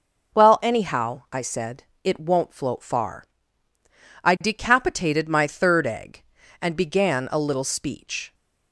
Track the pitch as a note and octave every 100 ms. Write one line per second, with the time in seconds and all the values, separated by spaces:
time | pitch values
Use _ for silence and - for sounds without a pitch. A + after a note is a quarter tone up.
0 | _ _ _ G#3+ G#3+ A3 A#3 A#3+ F#3 C3
1 | A#2 B2 _ C3 A#2+ B2+ A2+ C3 _ _
2 | F#3+ F3+ D#3 F3+ - - C3 A#2 - B2+
3 | G#2 D#2+ _ _ _ _ _ _ _ _
4 | - - - F#3 G#3+ G#3 - A#3+ F4+ -
5 | E3+ D3+ D#3 D#3 D3 - F#3 E3+ B2+ G#2+
6 | - - _ _ - - F3 D#3+ E3 F#3+
7 | G3 C3 C3 D#3 D3 C3+ C3+ - F#2 D#2+
8 | - - - _ _ _ _